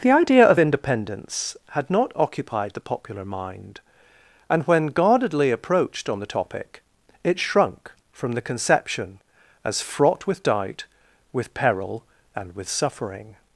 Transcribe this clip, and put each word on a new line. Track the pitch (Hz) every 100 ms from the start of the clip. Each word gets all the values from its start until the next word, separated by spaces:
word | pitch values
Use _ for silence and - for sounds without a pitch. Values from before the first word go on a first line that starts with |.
The | 247
idea | 285 330 247
of | 233 170
Independence | 156 139 - 117 104 101 - - - - _
had | 147 143
not | - 254
occupied | - 151 - - 110 101
the | -
popular | - 123 - 101
mind, | 95 98 92 98 98 101 _ _ _ _ _ _ _
and | 165
when | 160 165 156
guardedly | 135 190 247 240 151 139
approached | 117 - 180 139 - -
on | 101
the |
topic, | 101 107 92 101 - - _ _ _ _
it | - 180
shrunk | - 202 139 - - _ _
from | - 123
the | 120
conception, | - 120 - 156 - - 92 95 _ _ _ _
as | 110 101
fraught | - - 147 - -
with | 180
doubt, | 143 104 95 - - _ _ _ _
with | 131 113
peril, | - 135 95 95 113 _ _ _
and | - 92
with | 95 92
suffering. | - 139 - 107 98 110 104 _